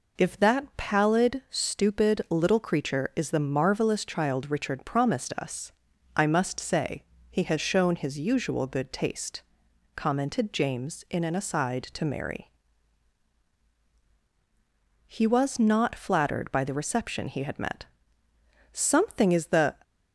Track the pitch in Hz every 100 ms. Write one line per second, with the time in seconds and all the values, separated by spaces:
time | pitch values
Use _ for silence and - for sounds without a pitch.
0 | _ - 185 - 202 262 294 - - 202
1 | 214 226 247 262 _ - - - 208 202
2 | 214 214 - 165 170 220 - 156 - 135
3 | 131 - 151 160 143 143 170 208 226 214
4 | - - 151 131 143 147 - 135 - 226
5 | 247 160 - - - - - _ _ _
6 | _ - 151 165 190 - - 165 - -
7 | _ _ - - 175 156 - 190 180 170
8 | 143 147 170 262 - 123 131 135 131 -
9 | 151 - - - _ _ _ _ _ -
10 | 156 139 139 - 208 - 139 123 135 -
11 | - 175 165 175 - 160 127 127 - -
12 | 156 - 76 - - _ _ _ _ _
13 | _ _ _ _ _ _ _ _ _ _
14 | _ _ _ _ _ _ _ _ _ _
15 | _ - 220 240 277 - 214 214 240 -
16 | - 180 147 - - 135 135 135 - 233
17 | 220 - 131 131 139 - - - - _
18 | _ _ _ _ _ _ _ - - 285
19 | 440 - 202 170 160 165 147 - _ _
20 | _